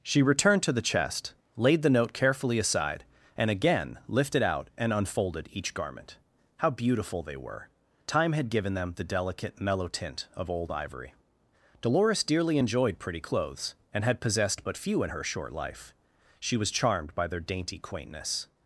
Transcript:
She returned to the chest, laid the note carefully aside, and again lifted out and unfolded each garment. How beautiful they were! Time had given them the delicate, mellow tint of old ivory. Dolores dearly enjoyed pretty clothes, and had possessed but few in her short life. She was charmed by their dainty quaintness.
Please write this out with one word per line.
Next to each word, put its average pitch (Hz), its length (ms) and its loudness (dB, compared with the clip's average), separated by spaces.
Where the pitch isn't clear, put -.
She 143 200 4
returned 175 400 6
to 151 100 2
the 120 80 2
chest, - 520 -2
laid 143 280 4
the 156 60 6
note 117 240 6
carefully 135 440 2
aside, 78 460 0
and 110 140 2
again 98 560 2
lifted 139 340 2
out 78 360 0
and 117 140 0
unfolded 98 600 0
each - 220 -6
garment. 71 440 -8
How 160 120 2
beautiful 113 540 0
they 73 140 -8
were! 55 320 -12
Time 160 260 2
had 147 160 0
given 101 240 0
them 90 220 -2
the - 80 -6
delicate, 92 580 -4
mellow 95 260 0
tint 78 480 -8
of 90 140 -6
old 85 220 -4
ivory. 67 420 -8
Dolores 190 420 2
dearly 160 340 2
enjoyed 120 420 2
pretty 82 220 -6
clothes, 78 540 -4
and 107 120 -2
had 123 160 0
possessed 104 420 0
but 95 140 -6
few 196 260 -2
in 82 80 -4
her 78 140 -8
short 73 300 -6
life. 69 400 -10
She - 180 -2
was 107 140 0
charmed 90 440 0
by 87 120 0
their 85 140 -4
dainty 92 380 -6
quaintness. - 680 -8